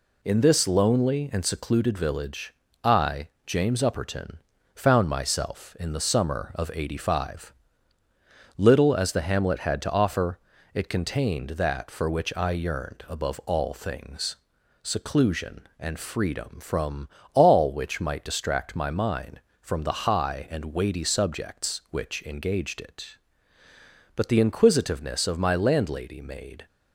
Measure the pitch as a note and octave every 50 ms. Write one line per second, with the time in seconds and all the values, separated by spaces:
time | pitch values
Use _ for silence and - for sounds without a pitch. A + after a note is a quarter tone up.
0 | _ _ _ _ _ G2+ G2+ A2+ B2 D#3 D#3 - - F#2+ F2+ F#2+ G2 G#2+ A#2+ B2+
1 | B2 B2+ C3+ C#3+ D3 C3+ - G2 F2 - G#2 - - - A#2 A#2 A2+ A#2+ G#2+ E2+
2 | E2 D2+ C#2+ C#2+ C#2+ C#2+ D#2 - - - _ _ _ _ _ _ - A#2 A#2 F#2+
3 | D2+ C#2+ C#2 C#2+ - - _ _ _ - - F2+ F2+ A2+ B2 A#2 C#3 B2 - -
4 | - - - - G1+ - D#2+ - _ _ _ _ _ _ _ - - C3+ B2+ A#2+
5 | G2 D#2 C2+ C2+ C2+ - - - - - - - - - - - F2 E2 D2+ D2+
6 | - - - A#2+ F#2+ D#2 C#2 G#1+ - - - - E2 - - E2+ D2+ C#2 D2 C#2
7 | - - E2 C#2+ C2+ - G1+ - - - _ _ _ _ _ _ _ _ _ _
8 | _ _ _ _ _ _ - - - - _ - F#2+ A2+ C3 C#3 D3 D3 C3 F#2
9 | F#2+ F#2 - F#2+ D#2 F2 G2 G2 G2 F#2 E2 - - E2 C#2+ C#2+ - - D2 G2+
10 | G#2 G2 - F#2+ F2+ F2 F2+ _ _ _ _ _ _ _ _ G#2 F#2+ _ - F#2
11 | E2+ - - C#3 C#3 A2+ E2+ C#2 B1+ C2+ D#2 E2+ F2+ D#2 C#2+ B1+ - - - -
12 | E2 D#2+ D#2+ E2 E2+ - - - F2+ F2+ F2 F2 E2+ E2+ D2+ C2+ B1+ - - -
13 | - - - D2+ D2+ C#2 C2+ - _ - F2 D#2+ C2+ - - - - F#2 C2 -
14 | - - C#2 - - - - _ _ _ _ _ _ _ _ _ _ - - -
15 | _ - - D3 C3+ G#2 E2+ - - - - - _ _ _ - D2+ D#2+ D#2+ -
16 | - - - A#2 G#2+ E2+ C#2+ A#1 A1 - - - - - - E2+ D#2 D2+ C#2+ C#2
17 | D2 - _ - - - _ C3+ D#3 F3+ C#3+ F2+ D#2 C#2 C#2 C#2+ C2+ - - -
18 | E2+ D2+ D2+ - _ D#2 - - - - C#2+ C2 - - - E2+ D2 C#2+ D#2 F#2
19 | A2 A2+ E2 C2 C2+ - - - _ _ _ _ _ - F#2+ D#2+ D#2+ D2+ - -
20 | - A#2 G#2+ F2+ D2 C#2 C#2 C2+ - - E2 D#2 D2+ D#2+ D2+ F2 G2 G2+ F2+ F2+
21 | D#2+ - - - G#2 F2+ - - - - - _ - - - - _ _ - C2+
22 | - - - - - D#2 C#2+ D2 D2+ F#2 G2+ G2 D#2 - - - - - _ -
23 | - - - _ _ _ _ _ _ _ _ _ _ - - - - - - -
24 | _ _ _ - A2 - A#2+ A2+ A2 A2 - - - A#3 F3+ C#3 - - E2+ C#2+
25 | C#2+ C2+ B1 - - - E2 E2 F#2 F2+ F2+ F2 G2 B2 D#3 D#3 G#2 D#2+ C#2 C2
26 | B1 - C2 D2 C#2 C2+ C2+ C2 C2 C2+ - - - _ _ _ _ _